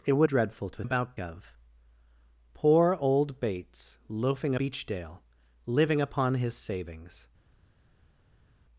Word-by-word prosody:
It 140 - +3
would 155 +3 +5
dreadful 115 -9 +1
to - - -10
about 125 0 -2
of. 85 -6 -11 1.0
Poor 170 +4 +6
old 140 0 +2
Bates 90 - -6
loafing 130 +5 -1
Beechdale, 105 - -6 0.5
living 150 +4 +3
upon 135 -2 0
his 120 -2 -2
savings! 85 - -8
125 Hz, 100 wpm, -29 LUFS, 95-140 Hz, 1.0 s, Poor